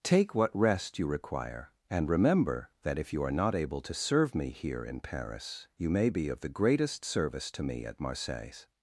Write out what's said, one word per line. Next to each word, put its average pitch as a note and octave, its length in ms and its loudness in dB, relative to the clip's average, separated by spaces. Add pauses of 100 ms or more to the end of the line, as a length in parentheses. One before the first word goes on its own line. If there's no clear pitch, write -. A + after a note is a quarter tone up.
"Take G3 300 4
what A2 220 2
rest G2+ 440 4
you E2+ 80 2
require, B1 640 -4 (180)
and D#2+ 200 2
remember E2+ 600 4 (140)
that C#2+ 140 -2
if D2+ 160 -4
you D2 100 0
are C#2 80 0
not G2 240 2
able D2 260 -2
to - 120 -8
serve C#3+ 400 2
me C#2+ 160 -2
here B1+ 340 -6
in A#1+ 160 -8
Paris, - 680 -10 (100)
you E2+ 120 -2
may G2+ 200 4
be E2+ 220 0
of B1 120 -4
the C#2+ 80 -6
greatest C3+ 540 0
service C#2+ 480 -2
to - 120 -6
me A#1+ 220 -4
at A1+ 140 -10
Marseilles." B1+ 680 -6 (160)